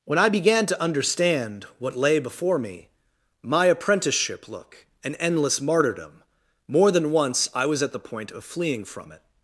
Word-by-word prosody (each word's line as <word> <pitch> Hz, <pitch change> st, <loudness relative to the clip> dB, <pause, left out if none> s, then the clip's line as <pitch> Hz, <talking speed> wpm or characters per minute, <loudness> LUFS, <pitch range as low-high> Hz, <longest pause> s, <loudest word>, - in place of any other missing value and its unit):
When 150 Hz, -, 0 dB
I 220 Hz, -, +6 dB
began 215 Hz, +1 st, +3 dB
to 180 Hz, -2 st, -3 dB
understand 140 Hz, -, -1 dB
what 130 Hz, +1 st, -7 dB
lay 145 Hz, +4 st, +2 dB
before 175 Hz, +4 st, -3 dB
me, 95 Hz, -9 st, -10 dB, 0.5 s
my 175 Hz, +4 st, +2 dB
apprenticeship 180 Hz, -5 st, +1 dB
look -, -, -17 dB, 0.2 s
an 135 Hz, +3 st, -6 dB
endless 160 Hz, -5 st, 0 dB
martyrdom; 160 Hz, +3 st, -1 dB, 0.4 s
more 205 Hz, +1 st, +4 dB
than 165 Hz, -5 st, +1 dB
once 145 Hz, -6 st, +1 dB
I 125 Hz, -, -1 dB
was 150 Hz, -1 st, -1 dB
at 140 Hz, -, -2 dB
the -, -, -9 dB
point 110 Hz, -3 st, -12 dB
of -, -, -16 dB
fleeing 150 Hz, -11 st, -5 dB
from -, -, -15 dB
it. -, -, -24 dB
150 Hz, 170 wpm, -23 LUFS, 130-175 Hz, 0.5 s, I